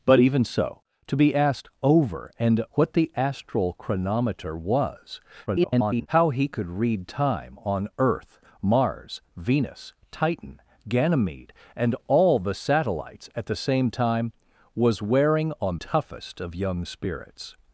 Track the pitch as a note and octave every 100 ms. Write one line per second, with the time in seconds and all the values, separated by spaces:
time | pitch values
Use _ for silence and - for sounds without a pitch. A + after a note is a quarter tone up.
0 | - C3 B2+ C#3 A2+ - D2 - _ _
1 | - C#3 D3 C#3 D3 C3+ - _ C3+ D#3+
2 | C3 D2 A#1 _ A#2 A2+ A2+ - D#3+ -
3 | E3 - C3+ C3+ - A2+ F2+ - - G2
4 | F#2 A2 A#2+ F#2 F2 E2 E2 B2+ F#2 -
5 | - - _ - - G#2 F3 B2 G#2+ A#2
6 | - E3 E3 B2+ C#3 - F2+ F2+ A#2+ G#2+
7 | F2+ - C#3+ F#2+ - - G#2 G2 G2+ -
8 | C3 F#2+ - _ _ _ G2 A#2+ A#2+ A#1
9 | - - _ - F2 C#3+ B2+ - - _
10 | _ - D#3+ F3 - - _ _ G#2+ B2
11 | D3+ D#3 F#2+ C2+ B1 _ - - A#2+ A#2
12 | - C#3+ F#3 B2+ F#2+ - - D3 B2 E2
13 | - - - - - G#2+ - C3 B2+ -
14 | A#2 A#2 A#2 _ _ _ _ - A#2 G#2+
15 | G#2+ C3 D3 D#3 D#3+ D3 F#2+ E2+ - D#3+
16 | - A#1+ - - F2 E2+ F#2+ F2+ E2+ -
17 | F#2+ D#2+ - - - - _